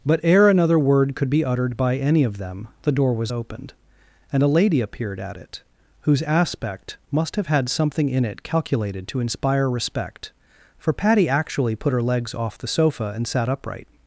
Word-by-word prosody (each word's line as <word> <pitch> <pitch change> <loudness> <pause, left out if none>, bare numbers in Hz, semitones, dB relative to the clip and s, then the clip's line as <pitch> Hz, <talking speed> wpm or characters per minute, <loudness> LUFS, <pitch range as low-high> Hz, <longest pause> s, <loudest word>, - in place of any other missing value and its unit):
But 160 +3 +3
ere 195 +5 +7
another 170 -4 +5
word 140 -1 +3
could 140 - -2
be 155 +3 +2
uttered 125 -1 -2
by 130 0 +1
any 145 +3 +3
of 105 -6 -3
them, 95 +3 -10
the 150 - +1
door 135 -2 +2
was 115 +1 -3
opened, 120 -1 -8 0.6
and 135 - +2
a 145 - +4
lady 165 0 +4
appeared 105 -2 -6
at 95 0 -9
it, - - -15 0.4
whose 145 -1 +2
aspect 150 - -2
must 155 +3 -1
have 205 -7 -3
had 145 -5 +1
something 150 +1 0
in 130 -1 0
it 105 -3 -7
calculated 105 - -3
to 130 - -4
inspire 135 +3 0
respect, 120 -2 -5 0.5
for 155 - -1
Patty 205 +1 +3
actually 135 -4 0
put 140 +6 -2
her 125 -1 +1
legs 120 -1 -1
off 115 -2 -6
the 120 - -9
sofa 135 -10 0
and 120 +1 -4
sat 120 0 -1
upright. 135 +1 -6
135 Hz, 190 wpm, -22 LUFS, 120-155 Hz, 0.6 s, ere